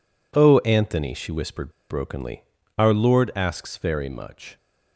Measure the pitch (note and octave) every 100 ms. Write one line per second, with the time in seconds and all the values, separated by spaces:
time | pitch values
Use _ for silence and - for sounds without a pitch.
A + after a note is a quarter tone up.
0 | _ _ _ D3 D3+ C#3 A2+ A2 G#2 E2
1 | C#2 B1+ - D#2 C#2 - C#2+ _ _ D2
2 | C2+ D2 A#1+ - _ _ _ - A2 G#2
3 | A#2+ B2 B2 G2+ F2+ - - - F2 D2+
4 | C#2 A#1+ G1+ - - - _ _ _